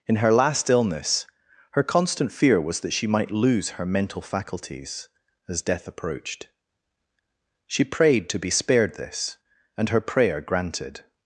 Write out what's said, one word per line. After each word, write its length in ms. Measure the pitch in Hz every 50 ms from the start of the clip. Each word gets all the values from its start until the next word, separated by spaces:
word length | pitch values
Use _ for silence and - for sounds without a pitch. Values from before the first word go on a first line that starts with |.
| _
In 100 | - 113
her 140 | 107 117 113
last 380 | 110 120 131 151 143 - - -
illness, 560 | 123 123 117 101 82 73 73 - - - - - _ _ _ _ _ _ _ _
her 120 | - 143 139
constant 480 | - - 175 180 175 - - 147 110
fear 280 | - - 151 139 110 87
was 220 | 76 80 85 -
that 100 | - 85
she 160 | - - -
might 240 | 107 107 107 107 -
lose 400 | 98 107 113 131 123 104 87 -
her 140 | - - 90
mental 360 | 90 95 98 98 95 - 95
faculties 880 | - - - 98 104 - - - - - 69 67 69 - - - - _ _ _ _ _ _ _ _
as 140 | - 90 82
death 260 | - - 90 85 -
approached. 600 | - - - - 85 73 - - - - - - _ _ _ _ _ _ _ _ _ _ _ _ _ _ _ _ _ _ _ _ _ _ _ _
She 180 | _ - - 135
prayed 440 | 135 - - 165 156 135 110 87 -
to 100 | - 98
be 100 | 87 92
spared 460 | - - - - 131 120 107 90 -
this; 420 | - 69 - - - - - - _ _ _ _ _ _ _ _
and 120 | - 110 107
her 120 | 113 113
prayer 400 | - - - 135 120 98 78 73
granted. 600 | 73 - 92 90 90 85 - - 69 67 67 - - _ _ _ _